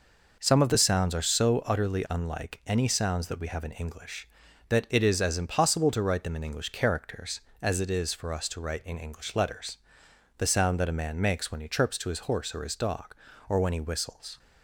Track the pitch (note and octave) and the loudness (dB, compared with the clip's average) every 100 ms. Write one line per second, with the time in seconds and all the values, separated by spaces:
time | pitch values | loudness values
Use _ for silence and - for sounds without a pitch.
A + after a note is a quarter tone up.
0 | _ _ _ _ - C3+ C3+ D3+ - F#2+ | _ _ _ _ 4 4 6 4 4 4
1 | F2+ E2+ - - A#2 A#2+ - G#2 G2+ F#2+ | 2 0 0 2 4 2 2 0 2 0
2 | - E2+ E2+ - D#2 - - G#2+ B2+ - | -2 -2 -2 -6 -10 -14 0 2 2 2
3 | G#2 F2 E2+ F#2 E2+ F2 D#2+ - E2 - | 2 0 -2 -4 -4 -6 -6 -6 -8 -8
4 | - - - - - - _ A#2 - A#2+ | -14 -14 -16 -20 -20 -20 _ 0 2 4
5 | G#2+ F#2 F2+ F2 E2 - D#3+ E3+ D#3 A#2 | 4 4 2 0 -2 2 2 4 2 2
6 | G2 F2+ E2 D#2+ D#2 D2+ - - A#2+ E2 | 2 0 -2 -4 -6 -6 -8 0 2 2
7 | - - - - _ - A2 F#2 F#2 F#2 | -4 -14 -10 -12 _ -4 -2 0 0 0
8 | E2 - E2+ D#2 - F2 E2 D#2 E2+ E2+ | -2 -4 -6 -4 -6 -6 -6 -6 -6 -8
9 | D#2+ D2+ - A2 G2 - - - _ - | -8 -10 -2 0 0 -2 -12 -14 _ -20
10 | - _ _ - F#2 G2+ F#2 F2+ E2+ E2 | -20 _ _ -2 2 4 4 4 0 0
11 | D#2 D#2+ G2+ F2 - D2+ D2+ - B2+ - | -4 0 0 0 -4 -8 -6 0 0 0
12 | F#2 D#2+ - D#2 - D#2 D2 - A2+ - | -6 -6 -2 -2 -2 -8 -8 -2 -2 -4
13 | - - - - - G2 F#2 E2+ D#2 E2 | -10 -20 -20 -20 0 2 2 0 -2 -4
14 | - - - - _ _ | -6 -10 -18 -18 _ _